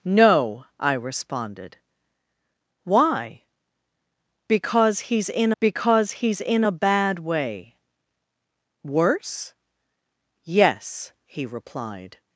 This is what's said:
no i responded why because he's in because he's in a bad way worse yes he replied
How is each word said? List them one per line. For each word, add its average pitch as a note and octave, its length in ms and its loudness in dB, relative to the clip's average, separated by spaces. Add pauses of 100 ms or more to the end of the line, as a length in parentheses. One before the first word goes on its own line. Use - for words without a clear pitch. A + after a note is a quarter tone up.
no F3 600 4 (140)
i C#3+ 140 0
responded A#2 840 -8 (1040)
why F#3 600 0 (1040)
because A3 540 2
he's A3 280 -4
in A3+ 300 0
because A3 540 2
he's A3 280 -2
in A3+ 240 0
a G#3 80 0
bad G3 480 0
way B2+ 560 -6 (1080)
worse E3 680 -2 (920)
yes E3 680 0 (140)
he C#3 200 -10
replied G#2+ 720 -12 (180)